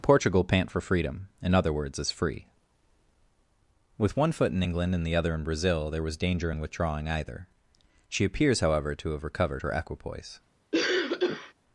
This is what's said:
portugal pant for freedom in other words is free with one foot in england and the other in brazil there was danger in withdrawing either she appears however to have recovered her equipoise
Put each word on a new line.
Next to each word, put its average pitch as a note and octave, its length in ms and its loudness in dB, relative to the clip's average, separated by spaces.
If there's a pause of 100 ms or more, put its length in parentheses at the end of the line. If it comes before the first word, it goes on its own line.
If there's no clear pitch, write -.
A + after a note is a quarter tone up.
portugal G2 420 6
pant F#2 280 2
for F#2 100 -2
freedom E2+ 480 -2 (120)
in F2+ 120 2
other E2+ 180 4
words D2 280 -4
is D2 120 -4
free - 360 -4 (1500)
with G#2+ 200 0
one D#3 140 2
foot B2 200 2
in F#2 120 0
england F2+ 340 0
and E2+ 100 0
the E2 100 0
other E2 200 2
in D#2+ 80 -4
brazil D#2 480 0
there D#2+ 120 -4
was D#2+ 140 -4
danger E2+ 340 0
in D#2+ 100 -4
withdrawing D#2 500 -4
either D#2 400 -6 (600)
she - 160 0
appears B2+ 360 2
however D2+ 340 2
to D#2+ 180 -6
have D2 120 -6
recovered C#2 380 -2
her C#2+ 120 -2
equipoise - 680 -8 (1300)